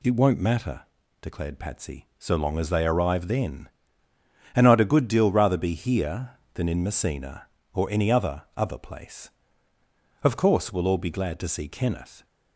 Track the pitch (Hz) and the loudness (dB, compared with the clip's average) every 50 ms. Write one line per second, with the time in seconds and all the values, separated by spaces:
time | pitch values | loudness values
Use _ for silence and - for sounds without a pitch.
0 | - 123 123 113 131 139 123 - 90 107 120 117 - - 65 64 - _ _ _ | 0 0 2 4 4 4 4 2 2 0 0 0 -2 -6 -10 -10 -14 _ _ _
1 | _ _ _ _ - - - - 76 73 69 - - 73 - - - - 67 69 | _ _ _ _ -12 -12 -8 -6 -8 -8 -8 -8 -10 -12 -10 -12 -14 -14 -14 -16
2 | _ _ _ _ - - 90 80 76 76 78 80 82 78 90 82 82 82 82 87 | _ _ _ _ -2 -2 0 0 0 -2 -2 -2 -2 0 0 0 2 2 2 2
3 | 87 87 90 90 87 87 113 135 123 80 69 69 - - _ _ _ _ _ _ | 2 2 0 -2 -2 -4 -2 -2 -2 -4 -6 -10 -16 -20 _ _ _ _ _ _
4 | _ _ _ _ _ _ _ _ _ - - 123 123 123 117 113 107 98 127 156 | _ _ _ _ _ _ _ _ _ -4 2 6 8 8 8 8 6 4 4 2
5 | 131 104 110 113 110 101 92 104 104 98 92 82 87 87 85 78 - 127 127 104 | 2 4 4 4 4 4 6 4 4 4 2 0 -2 -4 -4 -4 -4 -2 0 0
6 | 76 73 85 117 131 120 - _ _ _ _ - 85 85 82 87 87 101 101 - | 0 -2 -4 -8 -10 -12 -14 _ _ _ _ -4 -2 0 0 0 0 -2 -2 -2
7 | - 87 73 69 67 69 69 - - _ _ _ _ _ _ 92 95 - 104 107 | -2 -2 -4 -4 -8 -12 -14 -16 -18 _ _ _ _ _ _ -2 -2 0 0 0
8 | 104 107 120 123 101 80 71 71 - _ _ - 110 - 71 - - - - - | 2 2 2 2 0 -2 -6 -8 -16 _ _ -6 -6 -6 -6 -14 -12 -14 -14 -16
9 | - - - - - - _ _ _ _ _ _ _ _ _ _ _ _ _ _ | -14 -18 -18 -18 -18 -20 _ _ _ _ _ _ _ _ _ _ _ _ _ _
10 | _ _ _ _ - 143 113 - - 196 175 92 - - 104 90 90 92 95 90 | _ _ _ _ 0 0 0 4 2 4 4 2 0 -2 -4 0 0 2 0 0
11 | 90 87 80 95 95 87 80 - - 85 - - 76 73 - - 127 123 92 - | -2 -4 -4 -4 -6 -6 -6 -6 -6 -6 -6 -6 -8 -10 -6 -4 -4 -4 -4 -6
12 | - - - - _ _ _ _ _ _ _ | -10 -20 -20 -20 _ _ _ _ _ _ _